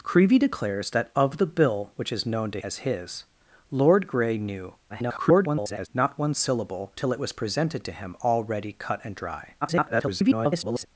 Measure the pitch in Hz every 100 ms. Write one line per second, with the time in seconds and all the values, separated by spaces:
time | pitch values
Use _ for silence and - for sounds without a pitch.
0 | - 175 190 254 277 - 104 98 101 117
1 | - - 139 135 180 165 143 101 101 -
2 | 113 107 113 110 110 98 101 - 135 98
3 | 87 - - _ _ _ _ 131 143 196
4 | 190 127 117 113 104 98 92 - _ 104
5 | 120 - - 180 180 147 104 104 95 123
6 | 139 - 147 143 - 120 98 92 98 -
7 | 135 123 139 - 110 120 160 131 - 90
8 | 92 90 120 117 107 107 104 - - 104
9 | 117 95 90 76 - - 143 160 151 117
10 | 139 - 202 113 120 170 185 117 -